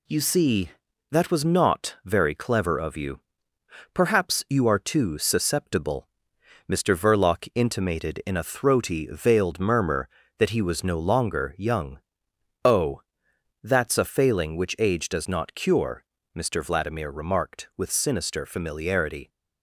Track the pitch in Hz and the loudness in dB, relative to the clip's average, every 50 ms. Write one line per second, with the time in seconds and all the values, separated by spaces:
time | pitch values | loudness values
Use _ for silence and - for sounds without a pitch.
0 | _ _ 151 151 143 - - 185 165 135 113 98 90 - - _ _ _ _ _ | _ _ -4 -2 -2 2 2 4 4 4 2 2 0 -4 -10 _ _ _ _ _
1 | _ _ - 160 175 - 180 151 143 165 170 185 160 107 - - - - - _ | _ _ 0 0 2 2 0 0 2 2 4 4 4 4 2 0 -4 -12 -12 _
2 | _ 95 107 101 85 76 76 - - - 120 110 95 87 80 71 80 76 - 78 | _ 0 2 2 2 2 0 -4 -2 0 0 2 2 0 -2 -2 -2 -6 -6 -6
3 | 71 69 69 - _ _ _ _ _ _ _ _ _ _ - - - _ _ - | -6 -6 -8 -10 _ _ _ _ _ _ _ _ _ _ -20 -20 -20 _ _ 0
4 | 180 170 214 196 175 - - - - _ 139 139 123 113 104 98 _ - - 156 | 0 2 2 0 0 0 -4 -6 -4 _ 0 2 4 4 2 2 _ -2 0 0
5 | 120 87 76 73 - - - 90 - - - 147 _ _ - 90 71 73 71 65 | 0 0 -2 -2 -2 0 0 0 0 0 -2 -2 _ _ -4 -2 -2 -2 -6 -6
6 | _ _ _ _ _ _ _ _ _ _ - - _ - 95 - - - 98 82 | _ _ _ _ _ _ _ _ _ _ -20 -20 _ -4 -2 -2 2 0 0 2
7 | - 107 107 104 95 87 85 - - - _ 120 120 117 - 110 95 92 82 80 | 4 4 4 6 4 4 2 0 -6 -6 _ 0 0 0 0 -2 -2 -2 -2 -2
8 | 80 80 78 - - 104 95 87 80 - - - - 139 135 123 107 - 87 80 | -4 -6 -6 -6 -6 -4 -4 -4 -4 -6 -10 0 2 4 4 4 2 0 -4 -6
9 | 76 62 67 76 - 120 117 107 98 87 82 90 95 104 120 120 98 80 71 67 | -6 -8 -12 0 2 4 4 6 4 2 -2 -2 0 0 2 2 2 2 0 -2
10 | 64 _ _ _ _ _ _ _ 110 101 107 117 101 87 82 - - 92 87 80 | -2 _ _ _ _ _ _ _ -2 0 0 -2 0 0 -2 -2 -2 -2 -2 -2
11 | 82 90 110 131 123 101 80 69 67 69 67 - 98 113 120 101 76 69 67 - | 0 2 2 2 2 0 -2 -4 -4 -4 -8 -6 -2 -2 -2 -2 -4 -6 -12 -18
12 | _ _ _ _ _ _ _ _ _ _ _ _ _ 127 117 95 82 71 67 - | _ _ _ _ _ _ _ _ _ _ _ _ _ 4 4 4 2 -2 -6 -8
13 | _ _ _ _ _ _ _ _ _ _ _ _ - 110 131 127 120 - - - | _ _ _ _ _ _ _ _ _ _ _ _ -4 0 0 0 0 0 0 -2
14 | 101 - - - 135 131 113 90 80 76 80 82 92 - - - 113 104 90 80 | -2 0 2 2 2 4 2 2 0 -2 -2 -4 -4 -4 -2 0 0 0 0 0
15 | - - 92 82 - - 92 82 76 - _ - - 185 180 127 76 64 60 - | -2 -4 -4 -4 -2 -2 -4 -4 -4 -6 _ -6 0 2 2 2 0 -2 -6 -12
16 | _ _ _ _ _ _ _ 85 80 - - 85 73 - 85 82 78 76 80 80 | _ _ _ _ _ _ _ -8 -8 -4 -4 -4 -2 0 -2 -2 -2 -2 -6 -8
17 | 76 73 69 76 76 85 95 90 78 - - - - _ _ - 92 - - - | -8 -8 -8 -8 -4 -2 0 -2 -2 -4 -10 -20 -20 _ _ -8 -6 -4 -2 -2
18 | - 151 131 90 - - - 80 69 - - 95 85 80 73 78 80 87 95 92 | -2 0 -2 -2 -4 -4 -6 -6 -8 -6 -6 -6 -6 -6 -6 -4 -4 0 0 0
19 | 80 73 73 71 65 _ _ _ _ _ _ _ | 0 -2 -6 -10 -14 _ _ _ _ _ _ _